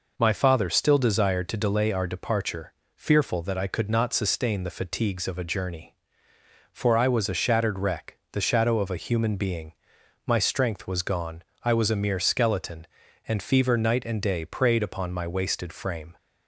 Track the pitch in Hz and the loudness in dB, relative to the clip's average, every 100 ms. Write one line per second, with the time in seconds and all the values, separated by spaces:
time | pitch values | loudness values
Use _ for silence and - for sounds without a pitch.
0 | _ _ 113 104 135 131 90 - - 143 | _ _ 2 4 4 4 2 2 4 4
1 | 123 101 98 92 90 104 104 104 107 95 | 4 2 2 0 -2 -2 0 2 0 0
2 | 90 92 - 107 - 82 80 _ _ _ | -2 -6 -2 -2 -2 -8 -12 _ _ _
3 | - 151 - 90 87 92 98 - 104 113 | 2 4 4 -4 -2 -2 -2 -2 0 0
4 | 120 - 107 - 120 101 90 - 92 - | 0 -2 -2 -2 -2 -2 -4 -6 -8 -2
5 | 110 90 - 87 85 98 92 82 - _ | -2 -2 -6 -6 -4 -4 -4 -8 -14 _
6 | _ _ _ _ _ _ _ - 123 113 | _ _ _ _ _ _ _ 0 2 4
7 | 127 120 104 90 - 113 113 95 98 82 | 4 2 0 -2 2 2 2 0 -2 -2
8 | - _ _ 104 - 117 117 113 95 92 | -8 _ _ -4 0 2 2 2 0 -4
9 | - 117 110 98 98 85 80 _ _ _ | -2 0 0 0 -2 -4 -8 _ _ _
10 | _ _ - 117 - - 127 101 - 92 | _ _ 0 0 2 0 0 0 -4 -4
11 | - 92 82 82 _ _ 120 117 107 104 | -2 -4 -4 -10 _ _ 0 2 2 2
12 | 101 95 - - 117 98 - 82 82 _ | 0 0 -2 0 2 0 -4 -12 -14 _
13 | _ _ - 107 - 135 127 117 113 123 | _ _ -4 -4 2 2 4 2 2 0
14 | 117 110 101 87 80 - 127 117 104 - | -2 -2 0 -2 -4 0 2 2 0 -4
15 | 90 90 87 92 95 - 87 - 95 82 | -4 -4 -4 -2 -4 -4 -8 -6 -6 -6
16 | 82 - _ _ | -10 -20 _ _